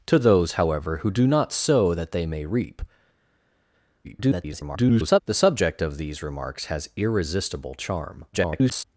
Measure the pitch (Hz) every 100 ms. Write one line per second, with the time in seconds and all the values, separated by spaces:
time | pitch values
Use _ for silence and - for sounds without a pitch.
0 | - 160 120 95 85 - 82 76 80 80
1 | 107 101 127 151 131 - - 139 92 82
2 | 82 90 82 78 76 117 92 - - _
3 | _ _ _ _ _ _ _ _ _ _
4 | - - 131 90 78 - 73 69 120 113
5 | - 196 - 104 196 135 85 - 82 73
6 | 78 73 73 69 65 - - 78 - -
7 | 107 107 78 92 - 71 67 65 - 90
8 | - - - - 85 78 127 - -